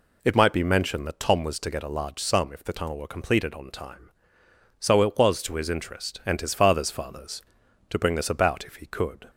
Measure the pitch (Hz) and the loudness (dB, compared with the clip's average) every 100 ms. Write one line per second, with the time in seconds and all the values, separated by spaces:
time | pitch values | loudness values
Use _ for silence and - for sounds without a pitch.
0 | _ _ 117 110 107 87 87 95 92 - | _ _ 2 6 4 4 2 2 2 -4
1 | 73 - - 90 78 73 80 73 73 73 | -8 -4 2 2 2 -4 -6 -6 -6 -6
2 | 71 - - 101 69 69 - - 80 73 | -6 -6 0 0 0 -6 -10 -6 -6 -6
3 | 71 90 - 117 78 71 65 - 69 - | -10 -12 0 0 0 -10 -14 -14 -14 -16
4 | - _ _ _ _ _ _ _ - 104 | -20 _ _ _ _ _ _ _ 4 4
5 | 104 - 113 85 - 80 78 82 - - | 4 4 4 4 -4 -4 -4 -4 -6 -12
6 | - - - 85 82 - 98 82 71 - | -12 -8 -4 -4 -4 4 4 4 0 -8
7 | 67 65 - - _ _ _ _ _ - | -10 -12 -14 -16 _ _ _ _ _ -2
8 | 85 82 - - 90 67 - - - - | 0 0 -2 2 2 2 -14 -18 -14 -4
9 | 80 69 - | -4 -4 -20